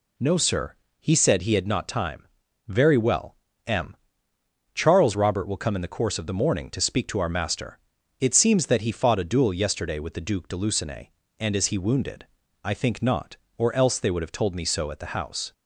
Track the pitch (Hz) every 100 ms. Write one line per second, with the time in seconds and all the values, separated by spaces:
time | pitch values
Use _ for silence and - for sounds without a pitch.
0 | _ _ 123 175 - 82 - - _ _
1 | - 160 - 98 95 101 95 95 - 123
2 | 85 67 _ _ _ _ - 98 151 135
3 | 113 90 - _ _ _ - 101 76 -
4 | _ _ _ _ _ _ _ - 156 190
5 | 139 104 104 101 90 98 117 95 87 -
6 | 113 - 80 92 127 98 65 - - 131
7 | - 107 85 87 82 - - - _ _
8 | _ _ 131 - 220 208 - 113 113 -
9 | 127 104 87 120 120 90 101 - 82 76
10 | 78 92 82 98 - 90 107 - 78 58
11 | - _ _ _ 107 101 - 101 92 135
12 | 90 - - _ _ _ 98 104 123 107
13 | 120 98 - - _ - 117 131 131 -
14 | 107 87 80 - 107 87 80 - 73 73
15 | - 104 64 - - _